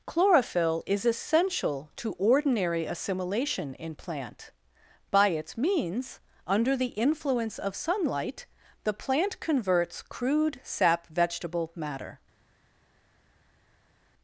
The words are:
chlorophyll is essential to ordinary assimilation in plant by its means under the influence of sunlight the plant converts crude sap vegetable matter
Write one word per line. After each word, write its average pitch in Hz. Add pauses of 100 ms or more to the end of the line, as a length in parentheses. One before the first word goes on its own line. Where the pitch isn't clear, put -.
chlorophyll 226
is 196
essential 233
to 220
ordinary 208
assimilation 185
in 160
plant - (600)
by 202
its 160
means 254 (280)
under 226
the 247
influence 240
of -
sunlight 254 (380)
the 208
plant 294
converts 185
crude 294
sap -
vegetable 170
matter 147 (2000)